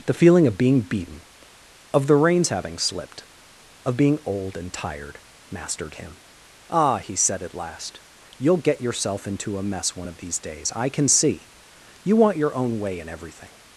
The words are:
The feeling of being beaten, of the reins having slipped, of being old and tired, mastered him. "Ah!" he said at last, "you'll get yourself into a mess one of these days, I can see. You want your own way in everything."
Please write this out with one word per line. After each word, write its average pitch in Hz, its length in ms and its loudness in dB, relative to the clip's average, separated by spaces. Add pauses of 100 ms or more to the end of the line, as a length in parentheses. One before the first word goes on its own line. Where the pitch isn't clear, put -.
The 135 80 0
feeling 170 320 8
of 104 100 0
being 131 240 4
beaten, 87 400 -6 (720)
of 139 140 2
the 147 80 8
reins 170 340 4
having 85 300 -6
slipped, - 460 -8 (600)
of 127 100 0
being 143 300 4
old 98 320 -6
and 87 160 -10
tired, 73 460 -10 (320)
mastered 80 440 -10
him. 87 220 -16 (540)
"Ah!" 143 300 2
he 95 160 -10
said 95 260 0
at 85 120 -10
last, 85 460 -12 (380)
"you'll 160 260 2
get 143 160 2
yourself 113 480 -4
into 101 300 -6
a 95 60 -6
mess 95 340 -4
one 90 100 -10
of 85 120 -12
these 87 200 -8
days, 78 380 -8
I 120 120 -2
can 139 200 0
see. - 420 0 (540)
You 202 120 2
want 214 220 4
your 147 160 0
own 123 240 -2
way 98 220 -6
in 80 80 -14
everything." 82 420 -14 (260)